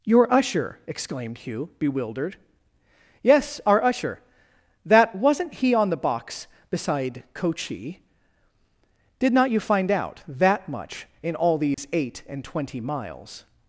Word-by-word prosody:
"Your 235 Hz, +2 st, +6 dB
usher!" 270 Hz, +1 st, +2 dB
exclaimed 120 Hz, -2 st, -7 dB
Hugh, 130 Hz, +5 st, -8 dB
bewildered. 135 Hz, -, -3 dB, 0.8 s
"Yes, 290 Hz, +1 st, +5 dB
our 205 Hz, +1 st, +5 dB
usher. 250 Hz, 0 st, -1 dB, 0.6 s
That 225 Hz, -2 st, +7 dB
wasn't 290 Hz, -, +1 dB
he 255 Hz, -1 st, +2 dB
on 210 Hz, -4 st, +3 dB
the 165 Hz, -, 0 dB
box, 120 Hz, -4 st, -4 dB, 0.2 s
beside 130 Hz, -3 st, -3 dB
coachee. 170 Hz, -1 st, -5 dB, 1.2 s
Did 260 Hz, 0 st, +2 dB
not 260 Hz, +1 st, +5 dB
you 220 Hz, -2 st, +2 dB
find 200 Hz, -3 st, +1 dB
out 200 Hz, -2 st, -2 dB
that 185 Hz, +8 st, +2 dB
much -, -, -10 dB, 0.2 s
in 165 Hz, -1 st, -3 dB
all 165 Hz, 0 st, +2 dB
these 140 Hz, -2 st, -2 dB
eight 145 Hz, -8 st, -3 dB
and 140 Hz, -1 st, -10 dB
twenty 135 Hz, -6 st, -7 dB
miles?" 130 Hz, -3 st, -9 dB
175 Hz, 130 wpm, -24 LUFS, 140-230 Hz, 1.2 s, That